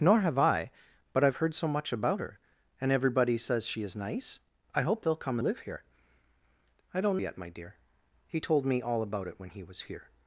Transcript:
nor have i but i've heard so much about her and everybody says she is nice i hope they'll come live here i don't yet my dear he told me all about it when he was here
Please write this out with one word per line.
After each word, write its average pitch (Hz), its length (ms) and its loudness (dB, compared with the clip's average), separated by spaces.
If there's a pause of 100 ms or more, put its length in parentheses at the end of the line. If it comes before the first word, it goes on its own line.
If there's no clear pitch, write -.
nor 202 180 6
have 151 180 2
i 117 320 2 (420)
but 135 100 4
i've 139 140 4
heard 160 160 0
so - 140 -2
much 147 260 -2
about 127 260 0
her - 200 -8 (420)
and 135 100 2
everybody 123 460 4
says 117 300 -2
she 110 160 -4
is 95 120 -6
nice 107 440 -6 (340)
i 139 80 0
hope 156 220 -2
they'll 160 120 2
come 127 280 -4
live 202 160 -2
here - 240 -10 (1120)
i 185 40 0
don't 196 200 0
yet 95 220 -4
my 87 120 -10
dear 85 260 -14 (500)
he 160 140 -6
told 147 260 2
me 127 160 2
all 117 220 -2
about 98 240 -4
it 87 120 -12
when 92 100 -12
he 98 120 -12
was 90 200 -14
here - 280 -12 (160)